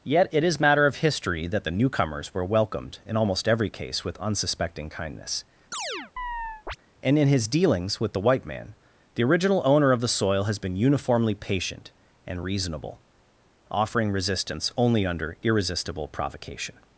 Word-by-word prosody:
Yet 170 +8 +4
it 150 -1 +2
is 175 -4 +2
matter 145 -1 +7
of 135 - -1
history 95 - 0
that 85 - -3
the 80 - -3
newcomers 85 - -1
were 90 -2 -3
welcomed 110 +2 -1
in 110 - -6
almost 110 -2 +1
every 110 -2 +3
case - - -5
with - - -8
unsuspecting 105 +1 -2
kindness, - - -6 1.6
and 135 +3 +4
in 145 -2 +5
his 135 -6 +4
dealings 105 - +2
with 110 -2 -2
the 100 - -1
white 125 +4 +3
man - - -12 0.4
the 120 - +1
original 180 +6 +4
owner 140 -1 +6
of 125 - +3
the 125 - -1
soil 100 -3 +2
has 105 -1 -2
been 95 -2 -6
uniformly 120 -3 +3
patient 100 -3 -5 0.3
and 90 -1 -8
reasonable, 90 -5 -5 0.7
offering 110 0 0
resistance 95 -5 -1
only 120 -4 +3
under 85 -3 -4
irresistible 100 -7 -1
provocation. - - -8
110 Hz, 155 wpm, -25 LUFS, 95-130 Hz, 1.6 s, matter